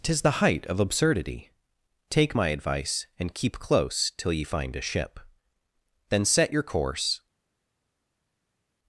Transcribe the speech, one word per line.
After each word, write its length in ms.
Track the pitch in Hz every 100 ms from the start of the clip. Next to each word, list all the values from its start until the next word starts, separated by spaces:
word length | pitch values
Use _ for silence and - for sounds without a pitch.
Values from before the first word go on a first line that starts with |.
'Tis 200 | - 160
the 180 | 151 -
height 240 | 202 90
of 140 | - 90
absurdity. 720 | 95 - 160 110 71 117 - _ _ _ _ _ _
Take 260 | 156 151
my 160 | 120 82
advice 580 | 73 76 71 69 - - _
and 160 | 90
keep 240 | - 117 -
close 520 | - 131 65 - -
till 160 | - 92
ye 140 | 80
find 300 | 73 82 65
a 60 | 67
ship. 380 | - 92 65 - - _ _ _ _ _ _ _ _
Then 120 | 101
set 300 | 101 - 165
your 100 | 147
course 580 | - 82 67 - - - _ _ _ _ _ _ _ _ _ _ _ _ _ _ _ _